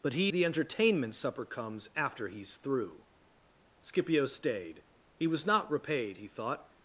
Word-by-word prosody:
But 145 - -1
he 190 +4 +3
the 180 -2 +4
entertainment 160 - +3
Supper - - +1
comes 110 -3 -7
after - - -1
he's 100 -2 -6
through." 135 -2 -4 0.7
Scipio 150 -4 +2
stayed. 80 - -3 0.3
He 165 - +1
was 160 +2 0
not 210 -5 +4
repaid, 135 - -1
he 105 - -13
thought. - - -6
145 Hz, 150 wpm, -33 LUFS, 110-165 Hz, 0.7 s, the